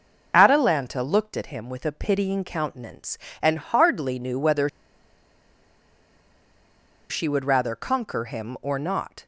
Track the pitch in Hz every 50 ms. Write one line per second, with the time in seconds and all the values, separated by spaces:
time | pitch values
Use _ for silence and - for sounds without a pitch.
0 | _ _ _ _ _ _ - 175 196 226 277 302 277 202 160 143 127 120 - 135
1 | 123 139 170 214 214 _ - 117 104 - 156 117 107 123 127 127 - 156 143 _
2 | - - 196 185 196 190 196 196 185 - - 165 156 - - 131 120 98 82 -
3 | - - - - - - - - - 160 160 156 - - - 240 320 349 254 175
4 | 139 131 127 127 123 127 123 131 143 156 151 143 139 147 _ _ _ _ _ _
5 | _ _ _ _ _ _ _ _ _ _ _ _ _ _ _ _ _ _ _ _
6 | _ _ _ _ _ _ _ _ _ _ _ _ _ _ _ _ _ _ _ _
7 | _ _ - - 170 151 143 139 131 135 135 131 123 123 113 _ - - 262 254
8 | 226 - - 117 117 110 131 113 107 110 127 - - 139 143 135 143 170 196 151
9 | - - _ - -